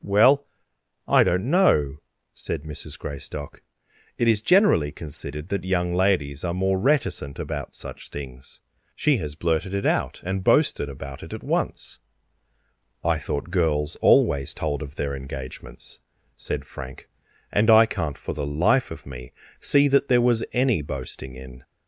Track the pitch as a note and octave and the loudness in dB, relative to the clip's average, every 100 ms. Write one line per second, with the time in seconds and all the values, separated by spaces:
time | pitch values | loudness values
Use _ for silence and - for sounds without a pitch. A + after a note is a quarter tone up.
0 | G#2 G2+ A#2+ C#3 _ _ _ _ _ _ | 0 4 6 4 _ _ _ _ _ _
1 | - C3+ F#2+ F2+ A2+ E3+ F3+ D#2 C#2+ C#2 | 0 2 4 2 2 2 4 4 0 -8
2 | _ _ _ - - E2 D2+ D2+ - - | _ _ _ -14 -4 -4 -4 -8 -8 -8
3 | D2+ C#2+ - D2 C#2+ - _ _ _ _ | -6 -6 -6 -6 -8 -12 _ _ _ _
4 | _ - A#2 A2+ - F#3 G#3+ F#2+ D2 - | _ 0 2 2 4 4 6 2 0 -4
5 | D#2 - C#2+ C#2+ D#2 G2 F2+ F2+ F2 F2 | -6 -4 -6 -6 -4 -4 0 0 2 2
6 | G2 F2+ C#2+ C#2+ F2 F2+ F#2+ F#2+ A2+ D3 | 2 2 -2 -4 -4 0 0 2 2 2
7 | G2 - C#2+ C#2 D2+ D2+ C#2 - C#2 - | 0 -4 -6 -6 -4 -4 -6 -8 -10 -10
8 | - D2 C2+ C2 - - _ _ _ - | -8 -8 -8 -10 -16 -18 _ _ _ -4
9 | - B2 D#2 D2 E2 D#2+ F#2 G2 B2 E3 | 0 0 -2 -2 0 0 0 -2 0 -2
10 | C2 - - G2 F#2 A#2+ - - C#2+ C#2 | -4 -8 -4 0 4 4 2 -4 -6 -6
11 | C#2 C2+ D#2+ A2 C3+ E3+ A#2+ - - - | -8 -8 -8 -8 -2 0 0 -8 -14 -14
12 | _ _ _ _ _ _ _ _ _ _ | _ _ _ _ _ _ _ _ _ _
13 | E2+ D#2+ - D2 D#2 F2+ E2 D2 D2+ - | 0 0 0 -2 0 2 2 0 -2 0
14 | G2 C3+ A2 C#2+ C2 - D#2+ C#2+ C#2 - | 6 6 4 -2 -4 -2 -2 -2 -4 -4
15 | C#2+ C#2 C2+ C#2 C2 - A#1+ B1 - - | -4 -4 -4 -6 -6 -10 -14 -12 -14 -14
16 | _ _ _ _ - D2 - - C2 C2+ | _ _ _ _ -4 -4 -4 -10 -8 -10
17 | - _ _ _ _ - A2+ A2 A2+ - | -18 _ _ _ _ 2 6 6 4 0
18 | D#2+ C#2+ - D2+ D2 D2 F2+ C3 - D#2+ | -2 -2 -6 -2 -2 2 2 2 0 -10
19 | - B1+ B1 _ - _ - C#3+ C#3+ C3+ | -8 -10 -10 _ -20 _ 2 4 6 4
20 | - B2 B2 A2+ - A#2+ C3+ F2+ D2 C#2 | 4 4 4 2 0 0 2 0 -2 -6
21 | C#2+ - C2+ B1+ C2 B1+ - _ | -6 -8 -8 -8 -10 -12 -16 _